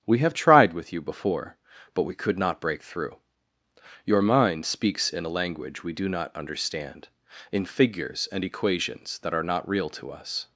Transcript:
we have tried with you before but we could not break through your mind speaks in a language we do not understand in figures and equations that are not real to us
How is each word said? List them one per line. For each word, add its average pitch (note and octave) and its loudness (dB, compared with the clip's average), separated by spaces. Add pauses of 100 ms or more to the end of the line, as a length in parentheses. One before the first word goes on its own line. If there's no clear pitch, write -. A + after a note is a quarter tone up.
we A2+ 4
have D#3+ 2
tried C3+ 8
with E2 -10
you E2+ -6
before E2 -4 (360)
but F2+ 2
we E2 -4
could F#2+ -2
not F2+ 0
break D#2 -2
through - -8 (880)
your G2+ 4
mind G2+ 4
speaks - -2
in E2+ -6
a D#2+ -4
language E2 -6
we E2+ -6
do F#2 -4
not F2 -4
understand D2+ -8 (420)
in G2 -2
figures F#2+ 0
and G2 -4
equations - -4
that E2 -6
are E2 -2
not F2 -4
real F#2 -2
to - -12
us - -10